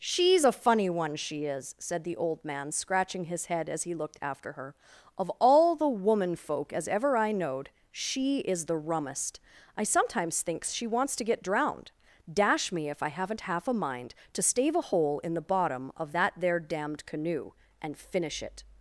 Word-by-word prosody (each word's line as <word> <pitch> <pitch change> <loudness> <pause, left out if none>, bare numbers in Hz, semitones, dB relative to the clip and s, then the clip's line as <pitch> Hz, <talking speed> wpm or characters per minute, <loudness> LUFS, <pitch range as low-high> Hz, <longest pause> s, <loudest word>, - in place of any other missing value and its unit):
"She's 365 -3 +6
a 250 -4 +7
funny 220 -6 +4
one 160 -3 -2
she 150 0 -4
is," 140 -1 -5
said 175 -1 -5
the 170 - -4
old 165 -2 -2
man 145 0 -6
scratching 185 0 0
his 170 0 -4
head 170 -3 -2
as 160 - -2
he 175 0 -5
looked 155 -2 -7
after 140 -1 -6
her, 135 +1 -11 0.4
"of 190 -1 -3
all 310 +7 +9
the 305 -1 +2
woman 200 -6 +2
folk 145 -3 -5
as 165 - -3
ever 245 +6 +2
I 215 -1 +2
knowed 140 -8 -3 0.2
she 270 +1 -1
is 180 -3 -1
the 165 +1 -1
rummest. 155 -3 -3 0.3
I 215 - -2
sometimes 210 - +2
thinks 170 -2 -3
she 235 - -3
wants 260 +4 0
to 245 - -3
get 230 -1 0
drowned. 210 +11 0 0.4
Dash 205 - +3
me 155 -4 -3
if 145 - -9
I - - 0
haven't 185 +7 -5
half 175 +4 -3
a 260 - +2
mind 125 - -4 0.2
to 200 - -4
stave 255 - +4
a 340 -4 0
hole 150 -6 +2
in 170 -1 -5
the 165 - -2
bottom 155 -7 -1
of 160 -1 -7
that 175 +3 +2
there 175 0 +1
damned 150 -2 -6
canoe, 160 +2 -4 0.3
and 150 -3 -8
finish 170 -7 -4
it." - - -12
170 Hz, 200 wpm, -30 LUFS, 155-220 Hz, 0.4 s, all